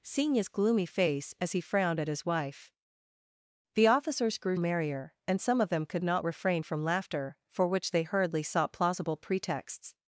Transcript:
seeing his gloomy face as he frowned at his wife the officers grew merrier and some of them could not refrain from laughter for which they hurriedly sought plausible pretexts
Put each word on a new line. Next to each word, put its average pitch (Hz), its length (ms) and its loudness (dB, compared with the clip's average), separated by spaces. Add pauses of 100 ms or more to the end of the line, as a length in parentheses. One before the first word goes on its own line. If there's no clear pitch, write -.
seeing 285 320 0
his 214 140 0
gloomy 208 360 2
face 156 540 0
as 175 120 -4
he 180 100 0
frowned 170 380 0
at 151 80 -2
his 151 180 -6
wife 160 460 -4 (1040)
the 220 120 6
officers 247 500 2
grew 185 200 -2
merrier 156 580 -2 (120)
and 185 140 0
some 247 200 2
of 185 80 2
them 156 180 0
could 175 160 -4
not 175 220 0
refrain 165 400 -2
from 151 200 -4
laughter 156 540 -4 (120)
for 185 180 0
which 180 240 -2
they 165 120 2
hurriedly 165 400 0
sought - 300 0
plausible 175 440 -2
pretexts - 760 -6 (180)